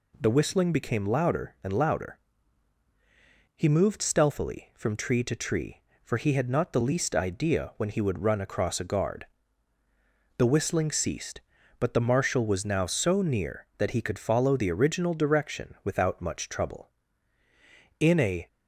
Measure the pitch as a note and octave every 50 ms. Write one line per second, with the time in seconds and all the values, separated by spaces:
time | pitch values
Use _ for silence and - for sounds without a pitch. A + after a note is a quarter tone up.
0 | _ _ _ - - A2 A2+ C#3+ D3+ - - F#3+ F3+ F3 D#3+ C#3 - - A#2+ G#2+
1 | G2 G2 A2+ C#3+ F3 E3 G2+ C#2+ B1 - _ _ - F#2+ F#2+ G#2+ D3 D#3+ G#2+ C#2
2 | - - - _ _ _ _ _ _ _ _ _ _ _ _ _ _ _ _ _
3 | _ _ _ _ _ _ _ _ _ _ _ _ - D3+ D3 D#3+ F#3+ G#3+ G3+ -
4 | - - - E3+ D3+ D3 - - E2+ C2 - - - _ _ _ - - G#2+ -
5 | - - B2+ A#2+ A#2+ - A#2+ - - - A#2 E2+ B1 G1+ - _ _ _ _ _
6 | _ - B2 A2+ - D3+ C3 C#3 B2+ B2 B2+ D3 F3+ - - B2+ A#2 B2+ D#3+ F3
7 | - - - - F#2 F#2 F2 - D3+ E3 C#3 D#2 C2+ - - _ A2+ G#2 - A2+
8 | G#2 G2 F2+ - F2+ A2 G#2+ G2+ G2 - - - F#2+ E2+ - - F2+ - G#2 G2
9 | F2 - G1+ - - _ _ _ _ _ _ _ _ _ _ _ _ _ _ _
10 | _ _ _ _ _ _ _ - B2+ A#2 C#3 D#3 - - - D#3+ D#3 D3+ - -
11 | - - D2 - - - - - _ _ _ _ _ _ _ _ B2 A#2+ - C#3+
12 | A#2+ A#2 B2 C3 C3 - - C3+ A2+ G#2+ G2+ F#2 G2+ G#2 G2+ F#2+ F#2 F2 - -
13 | - E3+ F#3 G3+ G3 D#3+ C3 G#2 E2 C2+ - - - _ _ - G#2 - - A#2+
14 | - - G2+ - - - A2+ A#2+ B2+ C3+ C#3 B2+ G#2+ F2+ E2 F2+ B2+ D#3 - -
15 | F3 F3 E3+ D#3 D#3 C#3+ D3+ D3+ - - - - - - - _ _ G2+ - -
16 | F#2 F#2 - _ F2+ E2 D2+ - - - - - F2 C#2+ - - - _ _ _
17 | _ _ _ _ _ _ _ _ _ _ _ _ _ - - - _ _ _ _
18 | D3+ D#3+ F3 E3 B2 G2 F#2 E2+ E2 _ _ _ _